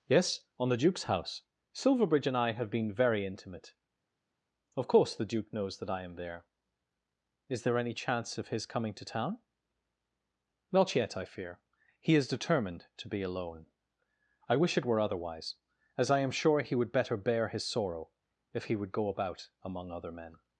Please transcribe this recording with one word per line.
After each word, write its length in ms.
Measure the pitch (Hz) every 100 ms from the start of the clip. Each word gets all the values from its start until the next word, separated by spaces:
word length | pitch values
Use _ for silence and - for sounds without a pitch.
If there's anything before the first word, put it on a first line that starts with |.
| _
"Yes; 380 | 143 190 - _ _
on 120 | 127
the 80 | 120
Duke's 260 | 156 185
house. 380 | - 95 - - _ _ _
Silverbridge 520 | - 262 262 196 151 139
and 100 | 127
I 180 | 120
have 160 | 110 110
been 220 | 117 110
very 340 | 98 123 110 98
intimate. 480 | 95 98 90 - _ _ _ _ _ _ _ _ _ _ -
Of 120 | 120
course 260 | 226 156
the 120 | - 104
Duke 280 | 113 104
knows 240 | 110 98 -
that 120 | 98
I 120 | 92
am 140 | 90 87
there. 280 | 87 85 _ _ _ _ _ _ _ _ _ _ _
Is 160 | 127
there 140 | 127 120
any 160 | 120
chance 440 | 113 - 120 113 -
of 100 | -
his 180 | 117 -
coming 260 | 120 113
to 100 | 101
town?" 340 | - 113 131 240 _ _ _ _ _ _ _ _ _ _ _ _ _
"Not 240 | 185 185 139
yet, 220 | 107 -
I 80 | 90
fear. 340 | - 90 90 _ _ _ _
He 160 | - 156
is 120 | 127
determined 580 | 127 - 156 98 85 - -
to 140 | -
be 120 | 104
alone. 440 | 92 90 87 82 80 _ _ _ _ _ _ _ -
I 80 | 127
wish 220 | 175 -
it 80 | 127
were 160 | 110
otherwise, 540 | 107 95 85 80 - - _ _ _ -
as 120 | 123
I 100 | 139
am 120 | 135
sure 300 | - 160 151
he 140 | 127 127
would 180 | 120
better 240 | 131 120 110
bear 320 | 98 117 107
his 160 | 110
sorrow, 460 | - 123 98 82 80 _ _ _ _
if 120 | - -
he 100 | 110
would 160 | 101
go 160 | 113 104
about 420 | 98 95 82 - _
among 260 | 95 92 90
other 220 | 87 87
men." 260 | 85 82 80 _